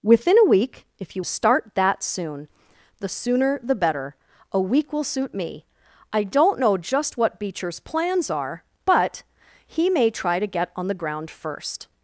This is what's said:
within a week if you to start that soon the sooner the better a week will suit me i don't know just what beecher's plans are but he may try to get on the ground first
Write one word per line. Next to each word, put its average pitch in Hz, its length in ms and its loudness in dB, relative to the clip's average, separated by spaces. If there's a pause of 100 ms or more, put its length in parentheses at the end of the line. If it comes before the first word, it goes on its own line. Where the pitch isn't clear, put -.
within 233 360 4
a 415 100 6
week 226 360 2 (140)
if - 160 -12
you 185 80 -6
to 180 40 -8
start 233 500 0
that 190 300 0
soon 151 460 -6 (500)
the 196 80 -6
sooner 269 560 0
the 247 120 0
better 151 380 -2 (380)
a 196 80 2
week 220 320 0
will 302 120 -4
suit 262 300 -4
me 160 300 -8 (480)
i 214 100 2
don't 277 380 2
know 214 160 4
just - 400 -2
what - 240 0
beecher's 190 400 -6
plans 349 500 -2
are 147 320 -6 (220)
but 226 380 2 (440)
he 339 220 0
may 269 220 4
try 180 280 -2
to 202 80 0
get 180 300 -4
on 185 120 -4
the 190 120 -4
ground 156 300 -6
first - 580 -10 (160)